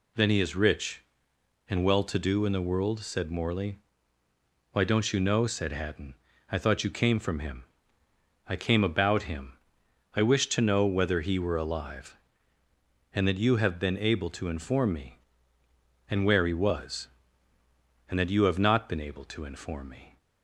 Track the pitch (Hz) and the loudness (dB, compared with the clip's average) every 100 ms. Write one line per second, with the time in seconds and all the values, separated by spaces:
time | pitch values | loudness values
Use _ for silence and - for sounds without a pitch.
0 | _ - 104 104 87 85 104 85 - - | _ 2 4 4 2 4 4 4 -4 -12
1 | _ _ _ _ _ _ _ 92 92 98 | _ _ _ _ _ _ _ 0 4 2
2 | 98 95 92 101 104 95 90 90 101 110 | 2 -2 0 0 0 -2 -2 -2 -2 -4
3 | 107 - 82 85 82 90 101 101 _ _ | -6 -6 -4 -4 -4 -4 -6 -10 _ _
4 | _ _ _ _ _ _ _ 104 92 110 | _ _ _ _ _ _ _ 0 2 2
5 | 104 101 95 107 117 - 80 73 76 76 | 2 0 2 2 0 -2 -6 -4 -8 -8
6 | 71 - _ _ _ 95 110 104 104 - | -16 -16 _ _ _ 0 2 2 -2 0
7 | 120 110 - 78 73 64 - _ _ _ | 0 0 -2 -4 -6 -10 -18 _ _ _
8 | _ _ _ _ - 92 - 113 98 80 | _ _ _ _ -8 -6 2 4 4 2
9 | 98 104 - 73 67 - _ _ _ _ | 2 2 -2 -10 -10 -20 _ _ _ _
10 | _ - 110 135 - - 110 101 101 92 | _ 0 2 2 0 0 2 4 2 2
11 | 90 87 82 92 87 82 80 82 71 69 | 0 0 0 -2 0 -2 -2 -4 -8 -14
12 | - - _ _ _ _ _ _ _ _ | -18 -20 _ _ _ _ _ _ _ _
13 | _ 101 98 95 117 117 107 87 95 95 | _ -2 0 0 2 2 0 0 -4 0
14 | 107 110 87 - 90 80 - 131 117 78 | 0 0 -2 -6 -6 -6 -2 0 0 -2
15 | 69 - _ _ _ _ _ _ _ _ | -8 -20 _ _ _ _ _ _ _ _
16 | _ 101 98 101 87 85 101 80 73 - | _ 0 4 4 4 0 0 -2 -8 -12
17 | - _ _ _ _ _ _ _ _ _ | -12 _ _ _ _ _ _ _ _ _
18 | _ 92 90 101 98 87 104 113 - 80 | _ -2 0 4 4 4 4 2 0 -8
19 | 73 71 67 - 71 67 - 76 67 62 | -6 -12 -14 -12 -10 -10 -10 -10 -10 -16
20 | - _ _ _ | -20 _ _ _